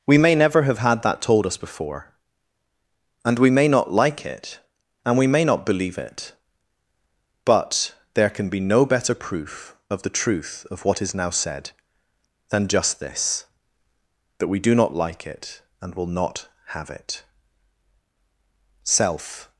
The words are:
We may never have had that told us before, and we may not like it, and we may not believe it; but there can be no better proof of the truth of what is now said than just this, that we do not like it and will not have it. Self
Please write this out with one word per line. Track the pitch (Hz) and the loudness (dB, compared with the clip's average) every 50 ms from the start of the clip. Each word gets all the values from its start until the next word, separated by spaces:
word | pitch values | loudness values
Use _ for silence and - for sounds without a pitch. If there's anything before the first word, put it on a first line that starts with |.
| _ | _
We | - 143 | 6 6
may | 147 156 170 165 | 6 6 6 6
never | 151 151 156 151 165 143 | 4 4 4 4 2 2
have | 135 123 107 | 2 -2 0
had | 123 120 117 110 - | 2 0 0 2 0
that | 110 - - | -2 -2 0
told | - - 113 107 98 | 2 4 4 4 4
us | 92 - | 0 -4
before, | - - - - - 80 73 71 69 - _ _ _ _ _ _ _ _ _ _ _ _ _ _ _ _ _ _ _ _ _ _ _ _ | -8 -12 -14 -10 -10 -10 -10 -10 -12 -14 _ _ _ _ _ _ _ _ _ _ _ _ _ _ _ _ _ _ _ _ _ _ _ _
and | 120 120 | 0 4
we | 120 127 131 | 6 6 6
may | 131 135 147 | 6 6 4
not | 151 139 123 - - 87 | 4 4 2 2 2 2
like | 104 127 151 147 - - | 2 2 2 0 -4 -12
it, | - 64 - - - - - _ _ _ _ _ _ _ _ _ | -12 -12 -12 -14 -18 -18 -18 _ _ _ _ _ _ _ _ _
and | 120 120 | 0 2
we | 127 131 | 2 4
may | 135 135 156 165 | 4 2 2 2
not | 147 117 - - | 2 0 0 0
believe | - 98 92 92 92 87 | -2 -2 -2 -2 -6 -6
it; | - 64 - - - - - _ _ _ _ _ _ _ _ _ _ _ _ _ _ _ _ _ _ _ _ _ _ _ | -10 -12 -12 -14 -16 -18 -18 _ _ _ _ _ _ _ _ _ _ _ _ _ _ _ _ _ _ _ _ _ _ _
but | 117 113 98 - - - - - - - _ _ _ _ | 4 4 4 2 -2 -4 -6 -6 -6 -10 _ _ _ _
there | 113 107 101 | 2 2 2
can | - - 104 92 | 0 -4 -6 -4
be | 98 98 | -4 -4
no | 95 95 104 120 139 | 0 2 4 4 4
better | 131 127 123 - - 120 | 4 2 0 0 -2 -4
proof | - - - 101 85 76 - - - - - - _ _ _ | -4 -6 -8 -8 -8 -8 -10 -14 -18 -18 -20 -20 _ _ _
of | 104 92 | -8 -6
the | - 95 - | -6 -6 -6
truth | - - 123 107 85 - - - - - - | -2 -2 0 -2 -2 -4 -8 -16 -16 -14 -14
of | 95 - - | -14 -2 0
what | 101 95 - | 0 0 0
is | 104 90 - | -2 -6 -4
now | 95 90 87 | -4 -4 -2
said | 85 - - 82 71 69 - - _ _ _ _ _ _ _ _ _ _ _ _ _ _ _ _ | -4 -4 -4 -4 -8 -8 -12 -16 _ _ _ _ _ _ _ _ _ _ _ _ _ _ _ _
than | - 104 101 92 | -2 -2 0 2
just | 101 95 - - - _ | 0 0 0 0 -4 _
this, | - 67 - - - - - - - _ _ _ _ _ _ _ _ _ _ _ _ _ _ _ _ _ _ _ | -12 -12 -8 -6 -4 -4 -6 -6 -10 _ _ _ _ _ _ _ _ _ _ _ _ _ _ _ _ _ _ _
that | - | -4
we | 82 98 98 | -2 -2 0
do | 95 117 117 | 2 4 4
not | 120 113 80 69 | 4 4 2 0
like | 85 82 85 82 - - | -2 -4 -4 -4 -10 -14
it | 78 - - - - - - _ _ _ _ | -14 -14 -14 -16 -18 -18 -20 _ _ _ _
and | - 92 - | -14 -10 -8
will | 95 90 87 | -6 -6 -4
not | 87 90 90 - - - - _ _ _ _ | -2 -2 -2 -4 -4 -10 -16 _ _ _ _
have | - - 78 76 - | -14 -12 -12 -10 -12
it. | 71 - _ - - - _ _ _ _ _ _ _ _ _ _ _ _ _ _ _ _ _ _ _ _ _ _ _ _ _ _ _ _ _ _ _ _ _ | -14 -16 _ -14 -14 -14 _ _ _ _ _ _ _ _ _ _ _ _ _ _ _ _ _ _ _ _ _ _ _ _ _ _ _ _ _ _ _ _ _
Self | - - - 113 92 82 76 - - - - - _ _ | -2 0 0 0 0 -2 -6 -10 -16 -18 -18 -20 _ _